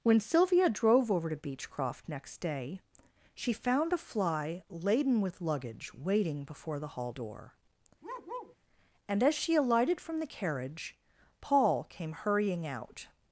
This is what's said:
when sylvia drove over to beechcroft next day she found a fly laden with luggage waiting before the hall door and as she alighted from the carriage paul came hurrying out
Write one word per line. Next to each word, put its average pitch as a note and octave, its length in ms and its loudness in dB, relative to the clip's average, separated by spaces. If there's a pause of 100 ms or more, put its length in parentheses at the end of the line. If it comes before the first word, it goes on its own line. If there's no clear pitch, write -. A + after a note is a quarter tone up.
when A3+ 160 6
sylvia F4+ 480 4
drove A3+ 440 4
over E3 180 0
to D#3 60 -2
beechcroft C3+ 720 -6
next - 280 -10
day D3 420 -6 (560)
she - 180 -2
found D4 400 0
a F#4 40 2
fly E3+ 720 -2
laden A3 520 2
with F#3+ 200 -4
luggage B2+ 520 -4
waiting D#3+ 500 0
before D3 360 -8
the C#3+ 100 -6
hall B2 220 -4
door A#2 460 -10 (1500)
and G3+ 140 0
as C#4+ 140 4
she - 200 0
alighted B3+ 440 4
from D#4+ 200 -6
the D#4 80 -6
carriage D3 680 -6 (460)
paul G3 480 2
came D#3+ 240 -8
hurrying G3+ 520 0
out C3 420 -8 (240)